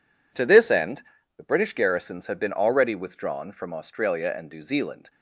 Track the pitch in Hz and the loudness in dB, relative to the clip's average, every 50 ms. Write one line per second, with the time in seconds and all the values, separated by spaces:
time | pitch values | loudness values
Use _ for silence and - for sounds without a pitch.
0 | _ _ _ _ _ _ _ - 127 120 190 226 226 - 107 87 78 90 135 - | _ _ _ _ _ _ _ -4 4 8 8 8 8 8 2 2 2 -2 -6 -12
1 | _ - _ _ _ _ _ - - - 143 170 214 - - - 110 95 90 87 | _ -20 _ _ _ _ _ -20 -4 -2 0 0 0 -2 -2 0 0 0 0 -2
2 | - - 92 90 - - 104 90 104 101 - - 101 113 127 139 127 120 107 90 | -4 -8 -12 -10 -8 -8 -4 -4 -4 -4 -2 0 0 2 4 2 2 2 0 -6
3 | 92 87 - - - 87 73 71 76 95 104 - - 87 85 80 - - - - | -8 -10 -10 -8 -6 -6 -6 -6 -8 -12 -12 -12 -12 -10 -10 -12 -12 -12 -6 -2
4 | 110 101 87 82 82 87 - - 85 73 - 80 76 - 135 147 110 78 67 - | -2 -2 0 -2 -2 -4 -4 -6 -10 -14 -16 -16 -8 -4 -2 -2 -2 -4 -8 -14
5 | - - _ _ | -20 -20 _ _